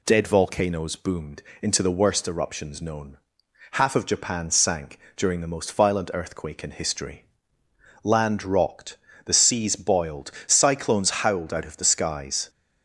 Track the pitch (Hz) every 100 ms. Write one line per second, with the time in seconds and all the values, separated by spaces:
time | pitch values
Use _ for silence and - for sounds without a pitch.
0 | - 110 101 101 90 - 90 82 80 -
1 | 95 90 73 73 - - 104 - 92 90
2 | 101 - - 85 78 - 78 73 82 76
3 | 73 71 _ _ _ _ - - 135 131
4 | - 101 - 90 82 - - 80 71 -
5 | - - 98 87 82 82 - - 104 101
6 | 90 90 85 - 78 73 76 - 80 -
7 | 69 73 _ _ _ _ _ _ - -
8 | 104 110 110 104 95 95 82 - - -
9 | _ - - - - 120 107 - 95 92
10 | 82 73 - - - - 143 139 - 107
11 | 95 - 113 95 82 82 80 - 95 -
12 | 85 76 69 - - _ _ _